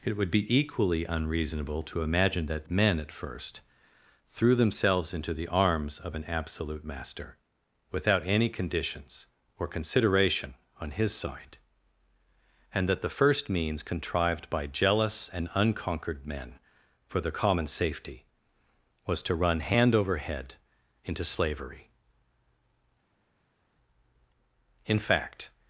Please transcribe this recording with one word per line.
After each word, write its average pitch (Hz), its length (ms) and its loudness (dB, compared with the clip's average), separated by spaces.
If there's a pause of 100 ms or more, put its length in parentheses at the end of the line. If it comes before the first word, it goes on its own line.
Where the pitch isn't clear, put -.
It 107 140 -2
would 98 140 0
be 107 220 2
equally 92 520 2
unreasonable 78 760 -2
to - 180 -4
imagine 85 460 2
that 78 240 -4
men 95 280 4
at 73 120 -8
first - 500 -12 (640)
threw 123 280 4
themselves 98 580 2
into 85 200 -4
the 82 140 -4
arms 82 520 2
of 78 160 -8
an 80 80 -6
absolute 78 600 -6
master, - 520 -10 (540)
without 92 340 2
any 107 240 2
conditions 82 760 -6 (320)
or 87 80 -4
consideration 95 880 2 (240)
on 78 120 -6
his 107 220 0
side; - 460 -8 (1120)
and 92 160 2
that 92 140 2
the 87 60 -2
first - 380 2
means 80 360 -2
contrived 85 680 -2
by 78 160 -2
jealous 104 680 0
and 85 220 -4
unconquered 85 720 -2
men 67 300 -8 (500)
for - 160 -2
their 82 100 -2
common 90 380 2
safety - 560 -4 (840)
was 90 160 -2
to - 120 -2
run 85 260 2
hand 120 340 4
over 95 220 2
head 69 380 -8 (500)
into 87 220 -4
slavery. 71 640 -4 (3000)
In 110 120 4
fact - 520 -2 (180)